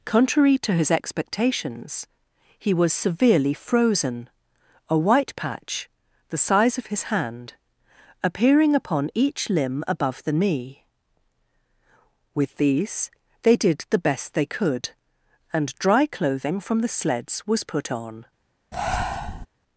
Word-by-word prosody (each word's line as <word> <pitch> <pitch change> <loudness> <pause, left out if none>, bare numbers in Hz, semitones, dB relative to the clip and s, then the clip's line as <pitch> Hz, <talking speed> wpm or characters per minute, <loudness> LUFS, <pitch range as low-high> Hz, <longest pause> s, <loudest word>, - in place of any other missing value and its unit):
Contrary 265 +4 +5
to 215 -6 -2
his 165 -3 +2
expectations, 200 +9 -2 0.5
he 205 - 0
was 170 -2 +3
severely 170 - +3
frozen, 160 - 0 0.6
a 160 - +3
white 230 - +3
patch, - - -6 0.4
the - - -5
size 220 +6 +4
of 255 - -7
his 210 -1 -2
hand, 120 - -4 0.7
appearing 275 - +4
upon 150 - -1
each 265 +3 0
limb 145 -6 -1
above 135 -5 -2
the 155 - -2
knee. 145 -7 -1 1.5
With 140 -1 -2
these 145 +7 0 0.3
they 230 0 +8
did 180 -10 +1
the 220 - +2
best 145 -6 -2
they 155 -3 +1
could, 135 -3 -2 0.6
and 150 -5 -1
dry 205 - +4
clothing 145 - -2
from 225 +4 -1
the 235 - 0
sleds 120 - -3
was 220 0 +1
put 150 -3 -5
on. 115 -2 -8
170 Hz, 120 wpm, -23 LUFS, 140-225 Hz, 1.5 s, they